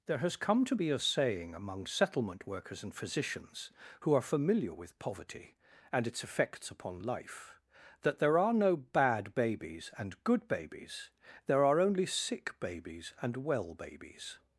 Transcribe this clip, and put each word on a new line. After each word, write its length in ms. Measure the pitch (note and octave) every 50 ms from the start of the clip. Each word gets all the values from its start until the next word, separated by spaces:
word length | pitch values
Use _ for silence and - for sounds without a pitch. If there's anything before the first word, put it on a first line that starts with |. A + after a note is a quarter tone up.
| _
There 120 | - D#3+ B2
has 160 | D#3+ F3+ -
come 300 | - - - G#3+ B3 C4
to 100 | -
be 180 | C#4 G3+ E3+ D#3
a 80 | C#3+ B2
saying 560 | - - - - C#3 B2 G#2 F2 E2+ E2+ E2+
among 320 | F2 G2+ G2+ F#2+ F#2+ F#2
settlement 600 | - - - G3+ - - C#3+ A2+ F#2+ F2 G2 -
workers 380 | G2+ G2 F2+ - - G2+ - -
and 100 | G2+ -
physicians, 760 | - A#2 G2 - A#2 G#2+ - - F#2 - - - - - - _ - - - - -
who 120 | - D#3+
are 80 | D3 C3
familiar 520 | - - - D3 C#3+ E3+ A3 A3+ C#3 F2+
with 280 | D#2+ F2 F2 - _ _
poverty 560 | - - G2 - - - - - - - _ _ _ _ - - _ -
and 160 | - B2+ A2+
its 160 | A#2 - -
effects 460 | - - - - C#3 - - - - -
upon 320 | G2 - - G2 F2+ F2+
life, 600 | G2 A#2+ A#2+ E2 - - - - - - - _ _ _ _ - - - - _
that 180 | - D3 C#3 -
there 180 | D#3 D3 D#3
are 160 | E3+ F#3+ A3+ A#3
no 220 | A3 G3+ F#3+ F3+
bad 580 | D3 C3 _ - D#3 C#3 B2+ A#2 G#2+ G2 - -
babies 580 | C3+ A#2+ A2+ G#2+ E2+ D#2+ D#2+ E2 E2 - - -
and 240 | - G#2+ G2 F2 _ _
good 240 | A3+ A#3+ A#3+ - _
babies, 600 | - F2+ D#2 D2+ - - - - - - - - _ _ _ - - - _
there 180 | - C#3 C#3 C#3+
are 160 | C#3 C#3+ E3
only 260 | F#3 G3+ G3+ F#3 F#3+
sick 540 | - - - - - B3 - _ - - _
babies 540 | - F#2 F2 E2 D#2+ F2+ E2 E2+ E2+ - - -
and 160 | - B2 A#2
well 360 | C3 C3+ D#3 D3 A#2+ F2+ E2+ E2
babies. 680 | D#2 D2+ D2+ D2+ - - D2 - - - - - - _ _ _